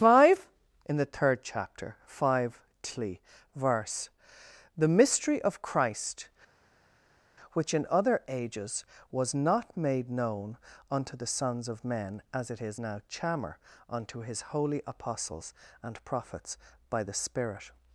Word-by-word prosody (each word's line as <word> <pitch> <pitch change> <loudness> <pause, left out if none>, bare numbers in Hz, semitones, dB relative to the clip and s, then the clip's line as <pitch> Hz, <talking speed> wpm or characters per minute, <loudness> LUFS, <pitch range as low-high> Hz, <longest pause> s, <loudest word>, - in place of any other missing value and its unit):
Five, 290 +11 +11 0.4
In 145 - 0
the 140 - +3
third 135 -2 +2
chapter, - - -7
five 130 -3 +1 0.2
tli 105 -7 -6 0.4
verse: 130 -6 0 0.7
"The 155 -1 +5
mystery 255 - +6
of - - 0
Christ, - - 0 1.2
which 165 -1 0
in 155 -2 +2
other 200 +7 +4
ages 120 -5 -5 0.2
was 130 0 0
not 175 +12 +2
made 135 -7 0
known 115 -3 -3 0.3
unto 135 -1 -2
the 120 -1 -8
sons 120 0 -1
of 115 0 -7
men 105 -4 -4
as 125 -2 -4
it 120 - -8
is 110 +1 -6
now 110 -3 -6
chammer 170 -1 -3 0.3
unto 120 0 -7
His 115 -2 -5
holy 145 -1 -1
apostles 80 +1 -6 0.3
and - - -11
prophets - - -6 0.3
by 110 -2 -1
the 100 0 -9
Spirit." 110 -9 -3
125 Hz, 130 wpm, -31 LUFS, 115-150 Hz, 1.2 s, Five